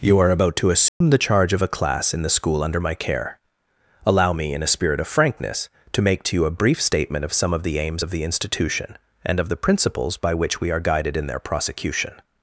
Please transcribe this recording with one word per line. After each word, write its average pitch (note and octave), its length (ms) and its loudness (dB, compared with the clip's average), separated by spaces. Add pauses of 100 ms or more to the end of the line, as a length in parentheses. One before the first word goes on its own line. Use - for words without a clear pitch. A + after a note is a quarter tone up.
You G2+ 140 6
are F2+ 140 6
about F2+ 240 2
to F#2 160 2
assume D#3 400 2
the C3+ 80 6
charge G2 340 4
of F#2 80 0
a F#2 60 2
class C#2+ 440 -2
in E2 120 -4
the D#2 60 -2
school D#2 340 0
under D#2+ 160 -2
my E2 160 -2
care. - 420 -4 (680)
Allow F#2 300 4
me, D#2 180 -2
in C#2+ 120 -2
a D2+ 100 0
spirit D2+ 260 0
of D#2 80 -4
frankness, - 640 0 (220)
to - 100 0
make G2 220 2
to - 120 -4
you E2+ 100 2
a D#2 60 -2
brief F#2+ 300 0
statement D2 420 -2
of D2+ 100 -6
some F2+ 200 0
of E2 80 -2
the E2 160 -2
aims D#2+ 260 -4
of E2+ 100 -6
the E2 120 -4
institution, - 760 -4 (280)
and F2+ 160 0
of F2 80 -4
the D#2+ 80 -2
principles - 600 0
by E2+ 160 -2
which E2 280 -2
we E2+ 100 -2
are E2 80 0
guided D#2 380 -2
in D2+ 100 -2
their C2 140 -6
prosecution. - 720 -6 (300)